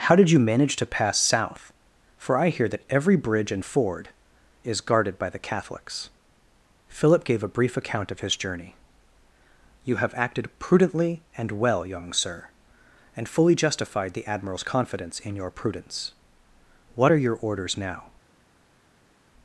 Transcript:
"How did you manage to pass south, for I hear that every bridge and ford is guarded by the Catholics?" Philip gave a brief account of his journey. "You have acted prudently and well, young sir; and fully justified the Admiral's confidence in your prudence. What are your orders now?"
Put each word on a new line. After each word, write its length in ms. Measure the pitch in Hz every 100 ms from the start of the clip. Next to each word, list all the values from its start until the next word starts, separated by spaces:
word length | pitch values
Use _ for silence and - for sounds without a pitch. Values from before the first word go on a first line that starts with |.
"How 100 | -
did 160 | 175 175
you 80 | 160
manage 380 | 113 117 143 -
to 100 | 120
pass 320 | - 107 -
south, 540 | - 117 107 - - _ _ _ _ _
for 180 | -
I 140 | 131 170
hear 180 | - 113
that 180 | - -
every 260 | 135 165
bridge 360 | 185 123 110 104
and 120 | 98
ford 500 | - 143 107 82 - _ _ _ _ _
is 160 | 123 104
guarded 400 | - 113 101 92
by 100 | 92
the 140 | 98
Catholics?" 640 | - 104 - - - - - _ _ _ _ _ _ _ _
Philip 380 | - 151 170
gave 180 | - 113
a 120 | 101
brief 220 | - 123 -
account 360 | - 110 95
of 80 | 95
his 160 | 98 -
journey. 400 | 95 87 185 - _ _ _ _ _ _ _ _ _ _
"You 140 | - 113
have 180 | 120
acted 420 | 123 123 - 110 _
prudently 640 | - 180 185 160 170 170 _ -
and 140 | 113
well, 340 | 104 120 98
young 280 | 90 90 87
sir; 340 | 85 98 85 - _ _ _ _ _ _ -
and 100 | 117
fully 300 | - 165 165
justified 560 | 156 - - 107 95
the 120 | 110
Admiral's 380 | 110 104 95 92
confidence 560 | - 131 117 117 87 -
in 160 | 107
your 160 | 101 90
prudence. 640 | - 113 90 - - - _ _ _ _ _ _ _ _
What 180 | - 135
are 80 | 156
your 200 | 123 110
orders 400 | 110 98 90 -
now?" 340 | 95 85 - _ _ _ _ _ _ _ _ _ _ _ _ _